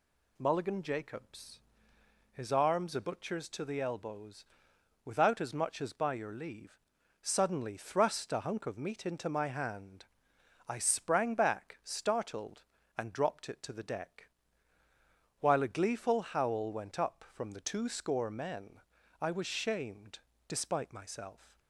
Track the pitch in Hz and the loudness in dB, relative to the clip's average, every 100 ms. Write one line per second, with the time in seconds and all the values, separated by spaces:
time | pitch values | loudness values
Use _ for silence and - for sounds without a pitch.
0 | _ _ _ _ 131 165 180 196 165 147 | _ _ _ _ 2 2 2 -4 -2 -4
1 | 156 - - - - - _ _ _ _ | -4 -12 -12 -16 -16 -20 _ _ _ _
2 | _ _ _ - 117 139 151 170 175 143 | _ _ _ -12 2 6 6 4 0 -2
3 | 101 - - 170 151 - 143 143 131 117 | -4 -6 -6 -6 -6 -6 -4 -2 -2 -2
4 | 110 104 107 - - _ _ _ _ _ | -8 -10 -12 -16 -20 _ _ _ _ _
5 | - 110 175 233 143 147 160 - 139 - | -6 6 6 6 -2 -2 -4 -2 -6 -2
6 | 151 123 107 110 160 107 - _ _ _ | -2 -2 -6 -8 -10 -12 -16 _ _ _
7 | _ _ - - 190 170 110 98 - 180 | _ _ 0 4 4 4 -2 -6 0 4
8 | 214 - - 123 139 214 - 101 156 226 | 4 4 -2 -2 0 -2 -4 -4 -6 -4
9 | 180 170 165 151 147 131 131 101 98 95 | -6 -4 -2 0 0 -2 -4 -4 -12 -18
10 | - _ _ _ _ _ - 120 - - | -20 _ _ _ _ _ -8 0 0 0
11 | - 165 233 226 180 107 _ - - - | 4 4 4 4 4 4 _ -18 -8 -2
12 | - 226 - 110 104 101 _ _ _ - | 2 0 0 -6 -8 -14 _ _ _ -6
13 | 113 101 143 - - - - 113 107 107 | -6 2 2 2 -12 -10 -8 -8 -6 -6
14 | 85 - - _ _ _ _ _ _ _ | -6 -14 -20 _ _ _ _ _ _ _
15 | _ _ _ _ 147 139 131 156 196 233 | _ _ _ _ 6 6 4 2 2 2
16 | 247 233 180 156 127 110 110 107 104 - | 2 2 2 0 2 2 -2 -4 -6 -2
17 | 139 _ - - 110 98 - 208 240 - | -2 _ -20 -10 -8 -6 -4 -2 -2 -4
18 | - 131 113 110 165 120 98 - _ _ | 0 0 0 -4 -6 -8 -10 -20 _ _
19 | _ _ 160 175 175 - - 214 120 101 | _ _ -2 0 -2 -2 0 0 -2 -8
20 | 107 - _ _ _ - - - 127 104 | -16 -18 _ _ _ -4 0 -2 -2 -10
21 | 101 - 98 - - _ | -12 -10 -10 -14 -20 _